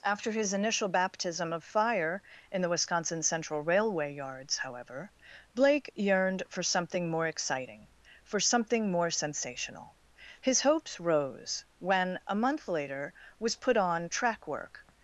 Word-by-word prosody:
After 205 +3 0
his 215 -2 0
initial 210 +2 +1
baptism 180 -3 -1
of 165 -1 -5
fire 205 -5 +1 0.3
in 190 -2 -2
the 175 - +1
Wisconsin 170 -1 +1
Central 155 -1 0
railway 170 -2 +2
yards, 135 0 -4
however, 130 +9 -9 0.4
Blake 280 +2 +4
yearned 190 -2 +2
for 180 - -5
something 175 -1 0
more 165 0 +1
exciting, 130 -8 -4 0.4
for 210 - -2
something 225 0 +3
more 175 -1 +1
sensational. 150 -5 -4 0.5
His 260 -2 +5
hopes 305 -2 +2
rose, 155 -6 -1
when, 185 0 +1
a - - -2
month 260 +9 0
later, 140 -4 -4 0.2
was 225 0 0
put 250 0 +2
on 170 -4 +1
"track" 230 +5 -1
work. - - -9
180 Hz, 140 wpm, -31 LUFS, 160-215 Hz, 0.5 s, His